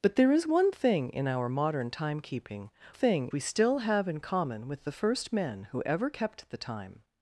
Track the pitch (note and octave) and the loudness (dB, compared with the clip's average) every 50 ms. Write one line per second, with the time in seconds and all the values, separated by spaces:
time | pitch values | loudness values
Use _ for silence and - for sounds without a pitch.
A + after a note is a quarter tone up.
0 | - G3+ - - C4 C4 C#4+ D#4+ E4+ D#4 D#4 F4 F#4 G4 F#4+ - - B3 G#3 C3 | 2 4 6 6 6 6 6 4 4 2 2 4 4 4 2 2 2 4 4 4
1 | B2+ B2 - C#3 C3+ C3+ C3 B2+ B2 A#2+ B2+ C#3 D3 D#3 D#3 C#3 A#2+ A#2+ - - | 0 -2 -2 -2 0 0 0 0 0 0 0 0 0 0 0 -2 -4 -4 -4 -4
2 | D3+ D3+ D3+ D3+ - - C#3 A#2+ _ - G#2 G2+ G2+ G#2 _ _ - - - - | -4 -4 -4 -6 -6 -6 -8 -8 _ -8 -12 -10 -10 -14 _ _ -20 -20 -4 0
3 | - A#3+ G3 D3+ B2+ - - C#3+ - - - A3 A3 A#3+ C4+ C#4+ A3 G#3+ G#3+ G#3 | 2 2 2 2 0 -2 -4 -4 -4 -2 2 2 4 4 2 0 0 0 0 0
4 | G3 F#3+ D#3 D3+ - - F#3+ F#3 E3 C3 A2+ G#2+ A#2 C3 C#3+ - _ D3 C#3+ - | 0 -2 -4 -6 -6 -4 -2 -2 -2 -2 -4 -6 -8 -8 -10 -6 _ -10 -6 -2
5 | - G#3 B3 - - - - G#3 F#3 C3+ G#2+ G2 G2+ - - B2 - - D3+ F3 | 0 0 0 0 -4 -2 -2 -2 -2 -2 -4 -8 -10 -6 -6 -4 0 0 0 0
6 | A#3+ D4 - - A3+ G#3+ - - - _ - - - - A#2 G#2+ F#2+ F#2+ F#2+ - | -2 -4 -4 -4 -6 -6 -6 -12 -14 _ -14 -12 -8 -8 -8 -8 -8 -12 -14 -20
7 | _ _ _ _ | _ _ _ _